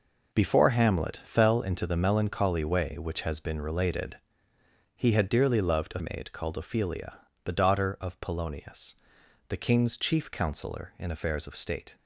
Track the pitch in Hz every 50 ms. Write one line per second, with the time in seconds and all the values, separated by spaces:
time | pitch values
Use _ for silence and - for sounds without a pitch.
0 | _ _ _ _ _ _ _ 110 98 - - 139 147 151 117 123 117 110 95 85
1 | - - - - - - - 120 110 110 113 117 - 98 90 - - 85 87 85
2 | 90 98 104 107 107 101 - - 101 95 87 82 76 78 87 90 80 73 - -
3 | 80 80 78 - - 82 78 76 _ 80 78 76 73 78 80 87 92 90 - -
4 | - - - - _ _ _ _ _ _ _ _ _ _ _ _ _ _ _ _
5 | - 120 107 110 98 98 - 120 135 139 123 110 95 85 80 78 78 - - 95
6 | 85 - - - - - - - 80 80 82 - - - - 113 101 87 80 -
7 | - - - - _ _ _ _ _ - 87 - 95 92 98 95 98 95 98 _
8 | - 90 - _ - - 85 85 82 80 73 69 - - - - - - - _
9 | _ _ _ _ _ _ _ _ _ _ 98 - - - 120 120 120 117 - -
10 | - - 160 160 - - - - 95 78 71 - - 50 50 - - - _ -
11 | 92 87 82 - - 82 78 76 - - - - - - 82 - - - - _
12 | _